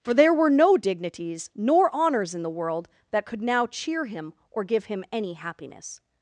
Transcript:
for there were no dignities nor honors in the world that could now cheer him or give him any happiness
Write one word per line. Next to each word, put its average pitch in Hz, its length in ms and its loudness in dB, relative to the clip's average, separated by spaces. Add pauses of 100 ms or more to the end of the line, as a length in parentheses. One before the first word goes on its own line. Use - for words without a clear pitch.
for 240 100 -2
there 302 200 8
were 311 160 4
no 320 280 6
dignities 170 760 -6
nor 294 400 2
honors 254 400 0
in 170 80 -6
the 165 80 -4
world 165 380 -6 (240)
that 208 140 -2
could 214 160 -10
now 240 240 0
cheer 320 400 -6
him 165 280 -10 (160)
or 214 140 -6
give 214 220 -2
him 202 260 -8
any 208 220 -6
happiness 156 680 -14 (200)